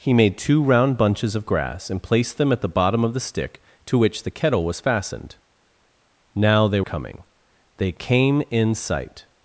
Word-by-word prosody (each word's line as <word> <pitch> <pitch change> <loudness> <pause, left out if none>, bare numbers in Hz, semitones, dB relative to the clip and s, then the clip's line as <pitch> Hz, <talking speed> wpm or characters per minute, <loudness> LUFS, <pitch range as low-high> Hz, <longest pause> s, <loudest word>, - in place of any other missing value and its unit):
He 130 -3 +2
made 105 -5 +5
two 150 +1 +2
round 130 -1 +4
bunches 105 0 0
of 110 -1 -5
grass 95 -2 -4
and 95 -1 -5
placed 115 +5 -1
them 145 -2 +2
at 120 - 0
the 100 -5 -4
bottom 95 +6 +2
of 115 0 0
the 130 - -3
stick 125 - -7 0.2
to 125 - +1
which 110 -2 +1
the - - -7
kettle 85 - 0
was 85 - -4
fastened. - - -3 1.0
Now 105 +1 +4
they 100 -1 0
coming. - - -9 0.5
They 95 -2 -2
came 135 - +2
in 110 -1 +1
sight. - - -6
110 Hz, 185 wpm, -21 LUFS, 100-125 Hz, 1.0 s, made